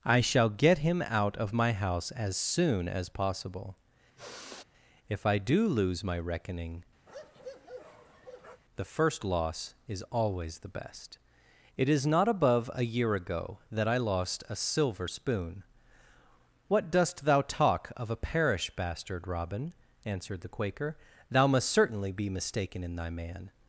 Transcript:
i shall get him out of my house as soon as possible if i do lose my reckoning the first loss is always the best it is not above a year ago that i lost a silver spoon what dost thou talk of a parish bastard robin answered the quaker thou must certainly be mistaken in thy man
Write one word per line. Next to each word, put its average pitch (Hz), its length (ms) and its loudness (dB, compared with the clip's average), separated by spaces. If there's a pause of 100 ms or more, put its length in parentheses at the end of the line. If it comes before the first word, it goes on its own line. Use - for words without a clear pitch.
i 120 160 6
shall 117 280 4
get 143 300 6
him 165 320 0
out 104 260 2
of 101 160 -2
my 117 220 2
house 92 380 -2
as 101 260 -4
soon 117 500 2
as 92 220 -4
possible 95 680 -4 (1300)
if 104 160 -4
i 104 120 4
do 147 300 2
lose 101 380 2
my 87 120 0
reckoning 85 680 -6 (1900)
the 95 80 -8
first - 400 0
loss 82 480 -2 (160)
is 98 220 -6
always 92 480 -2
the - 100 -14
best - 480 -14 (600)
it 131 100 2
is 143 160 4
not 165 240 4
above 123 460 4
a 123 100 0
year 113 300 2
ago 90 440 -4 (120)
that 107 180 0
i 120 80 2
lost 95 540 0
a 104 60 -4
silver 104 520 -2
spoon 92 560 -4 (1040)
what 202 240 2
dost 175 320 2
thou 143 160 6
talk 131 560 2
of 113 160 -6
a 113 60 -2
parish 139 580 0
bastard 87 520 -6
robin 90 440 -4 (320)
answered 98 380 -6
the - 80 -10
quaker 143 480 -4 (340)
thou 131 160 6
must 131 220 4
certainly 110 420 2
be 101 160 -2
mistaken 92 560 -4
in 87 140 -6
thy 85 120 -4
man 85 400 -8 (200)